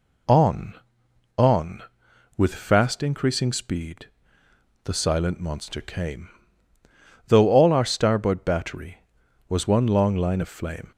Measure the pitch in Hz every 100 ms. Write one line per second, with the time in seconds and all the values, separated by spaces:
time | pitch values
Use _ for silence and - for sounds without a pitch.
0 | _ _ - 135 135 60 - - _ _
1 | _ _ _ - 127 101 82 92 - _
2 | _ _ _ - 92 - - 104 123 -
3 | 143 143 131 - 127 - - 87 80 80
4 | - _ _ _ _ _ _ _ - -
5 | - 80 85 87 85 73 - 76 - -
6 | 85 67 85 _ _ _ _ _ _ _
7 | _ _ _ 113 107 123 170 147 120 -
8 | 113 110 101 92 - 85 85 90 82 -
9 | _ _ _ _ _ 92 - 107 123 101
10 | 101 95 90 92 85 - 82 82 -